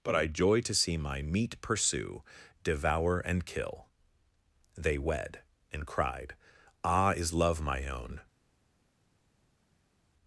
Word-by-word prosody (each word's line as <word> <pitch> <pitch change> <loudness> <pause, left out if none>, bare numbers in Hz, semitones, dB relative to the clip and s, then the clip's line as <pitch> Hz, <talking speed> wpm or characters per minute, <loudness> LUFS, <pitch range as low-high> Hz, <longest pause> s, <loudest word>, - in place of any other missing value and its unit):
But - - +1
I 80 - +4
joy 90 +8 +4
to 115 -2 -3
see 90 -3 +4
my 70 -3 -5
meat 95 +11 -2
pursue, - - 0 0.4
devour 80 +4 +1
and 90 -1 -2
kill." - - -7 0.9
They 75 - 0
wed, 70 - -4 0.3
and - - -7
cried, - - -3 0.5
"Ah, 95 +3 +5
is 85 -2 -1
Love, 85 -1 +2
my 70 -3 -3
own!" 60 -3 -9
85 Hz, 115 wpm, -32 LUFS, 75-90 Hz, 0.9 s, Ah